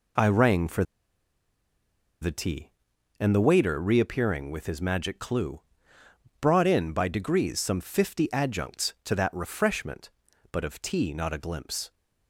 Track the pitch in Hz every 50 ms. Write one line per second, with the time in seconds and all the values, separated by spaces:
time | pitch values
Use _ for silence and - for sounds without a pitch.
0 | _ _ _ - 110 107 98 104 127 123 101 87 85 80 - - 92 _ _ _
1 | _ _ _ _ _ _ _ _ _ _ _ _ _ _ _ _ _ _ _ _
2 | _ _ _ _ - 87 76 - - 95 80 - - _ _ _ _ _ _ _
3 | _ _ _ _ 110 104 101 101 104 139 175 185 127 87 76 71 85 98 117 120
4 | 113 - - 131 120 110 85 71 69 69 78 80 - - 82 73 90 92 92 92
5 | 82 98 - _ - - 120 123 92 69 - - _ _ _ _ _ _ _ -
6 | - - _ _ _ _ _ _ - 151 165 185 170 185 185 113 85 80 78 98
7 | 92 92 85 104 92 - 165 190 127 80 - - - - 98 92 - - - -
8 | 196 - - - 160 - - 135 143 135 107 87 69 - - - - - - _
9 | _ - 107 92 95 92 - 90 85 - - - 208 214 - - - 78 65 -
10 | - - _ _ _ _ _ _ _ _ - 87 82 78 - - - - - 185
11 | 120 80 71 78 82 80 78 73 - 85 85 73 - - - - - - _ _
12 | _ _ _ _ _